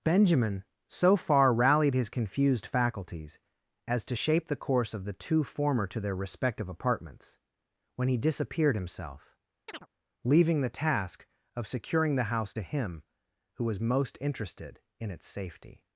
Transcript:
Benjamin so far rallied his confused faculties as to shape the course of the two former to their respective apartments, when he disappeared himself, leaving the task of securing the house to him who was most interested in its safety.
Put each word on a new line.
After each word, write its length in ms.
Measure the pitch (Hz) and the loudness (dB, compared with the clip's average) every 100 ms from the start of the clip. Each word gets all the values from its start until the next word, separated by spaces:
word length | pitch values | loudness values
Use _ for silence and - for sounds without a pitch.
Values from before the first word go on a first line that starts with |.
Benjamin 600 | 156 185 196 151 113 98 - _ _ | 4 4 6 6 4 -2 -8 _ _
so 280 | - 180 | 2 4
far 380 | 196 - 143 135 | 4 4 4 6
rallied 400 | 117 127 151 151 | 6 4 4 4
his 160 | 127 113 | 2 0
confused 560 | - 110 - 139 123 | -2 -4 2 2 2
faculties 720 | - 131 120 107 90 85 76 - _ _ _ _ - | 0 0 0 -2 -8 -10 -10 -16 _ _ _ _ -4
as 160 | 120 | -4
to 100 | - | -2
shape 340 | 123 - 160 - | -4 0 0 0
the 160 | 139 | -6
course 320 | - 127 117 | 0 0 0
of 100 | 104 | -4
the 80 | 95 | -6
two 300 | 95 - 160 | -8 0 0
former 460 | 143 - 147 131 98 | 0 -2 0 0 -2
to 100 | 113 | -2
their 160 | 101 | -2
respective 540 | 95 98 - 127 - 92 | -2 -4 -2 -4 -4 -8
apartments, 720 | 85 127 120 78 64 - - _ _ _ _ _ - | -4 -2 -2 -4 -16 -20 -20 _ _ _ _ _ -4
when 100 | 127 | 0
he 100 | 123 | 2
disappeared 600 | 143 151 135 - 151 107 | 0 0 -4 0 2 2
himself, 580 | 90 - 78 67 _ _ _ _ - - - _ _ _ | -4 -8 -10 -12 _ _ _ _ -18 -18 -20 _ _ _
leaving 340 | 123 151 160 156 | 2 4 4 2
the 100 | 127 | 0
task 580 | - 156 123 92 - - _ _ | -2 0 0 -2 -8 -14 _ _
of 100 | - | -8
securing 520 | 113 120 - 165 156 135 | -4 -6 -2 0 2 0
the 80 | |
house 280 | 104 113 107 | 0 -2 -4
to 120 | 113 | -6
him 400 | 98 147 104 82 _ _ _ _ _ - | -4 -4 -4 -6 _ _ _ _ _ -4
who 80 | |
was 140 | 117 98 | -4 -2
most 380 | 113 131 135 - | 0 0 -2 -4
interested 640 | 147 135 107 - 78 - _ _ | -6 -4 -8 -8 -14 -14 _ _
in 100 | 110 | -10
its 160 | 82 - | -8 -10
safety. 600 | - 92 - - - _ | -8 -8 -10 -20 -20 _